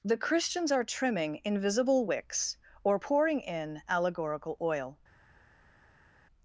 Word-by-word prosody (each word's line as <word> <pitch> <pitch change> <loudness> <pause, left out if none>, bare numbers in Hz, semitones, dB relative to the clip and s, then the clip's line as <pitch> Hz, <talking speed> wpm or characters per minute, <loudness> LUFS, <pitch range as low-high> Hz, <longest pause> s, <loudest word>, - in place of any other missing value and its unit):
The 230 +3 +2
Christians 330 +2 +1
are 265 -3 +4
trimming 200 - -1
invisible 215 +6 +2
wicks - - -1 0.3
or 200 0 +3
pouring 290 - +2
in 155 -5 -7
allegorical 170 -3 -1
oil. 150 -4 -3
200 Hz, 100 wpm, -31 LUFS, 160-260 Hz, 0.3 s, are